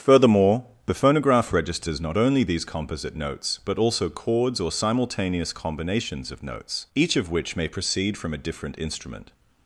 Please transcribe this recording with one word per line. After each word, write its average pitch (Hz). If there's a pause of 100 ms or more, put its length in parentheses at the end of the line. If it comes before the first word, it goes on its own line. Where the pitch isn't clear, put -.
Furthermore, 117 (220)
the -
phonograph 139
registers 82
not 80
only 131
these 85
composite 76
notes, 71
but 98
also 107
chords 117
or 82
simultaneous 104
combinations 80
of 67
notes, -
each 165
of 104
which 82
may 82
proceed 98
from 80
a 73
different 73
instrument. 67 (360)